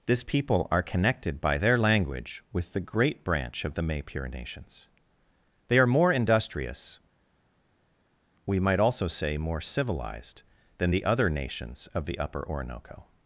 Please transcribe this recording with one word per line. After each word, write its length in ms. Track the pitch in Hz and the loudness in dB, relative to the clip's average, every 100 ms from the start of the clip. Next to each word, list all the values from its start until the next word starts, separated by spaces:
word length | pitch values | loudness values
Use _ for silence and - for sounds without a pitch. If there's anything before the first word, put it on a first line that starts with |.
| - | 2
This 160 | 123 | 0
people 440 | - 143 139 95 - | 2 -2 2 2 4
are 100 | 87 | 0
connected 580 | 87 92 104 - - 69 | 2 2 2 2 -4 -2
by 200 | 78 73 | 0 2
their 180 | 104 120 | 2 4
language 680 | 110 110 78 65 60 - _ | 4 2 0 -4 -10 -14 _
with 220 | 92 - | -6 -4
the 60 | 101 | -6
great 440 | 80 107 135 - | -4 0 0 0
branch 400 | - 78 60 - | -2 -2 -2 -4
of 120 | 78 | -4
the 80 | 73 | -2
Maypure 480 | 82 76 - 73 64 | -2 -4 -6 -8 -8
nations. 560 | 62 62 - - - - _ _ _ _ _ _ _ _ | -10 -12 -14 -16 -20 -20 _ _ _ _ _ _ _ _
They 100 | 123 | 4
are 100 | 123 | 6
more 240 | 131 180 | 6 4
industrious, 880 | 139 110 110 - 76 62 - - - _ _ _ _ _ _ _ _ _ _ _ _ _ _ - | 2 4 4 2 -6 -6 -8 -12 -14 _ _ _ _ _ _ _ _ _ _ _ _ _ _ -2
we 120 | 98 | 2
might 200 | 95 92 | 4 4
also 280 | 110 123 87 | 4 2 -2
say 300 | - 76 76 | 0 -2 -2
more 240 | 80 80 | -2 -2
civilized, 800 | - - 127 78 57 53 - - _ _ _ - | -2 -2 -2 -4 -6 -10 -12 -16 _ _ _ -2
than 120 | 90 | 2
the 140 | 90 | 2
other 260 | - 117 101 | 2 2 2
nations 600 | 73 64 - 57 65 - | 0 -4 -8 -10 -10 -6
of 120 | 90 | -6
the 120 | 78 - | -6 -6
Upper 300 | 73 71 - | -4 -4 -4
Orinoco. 600 | 73 64 57 - - - _ | -6 -6 -10 -12 -18 -20 _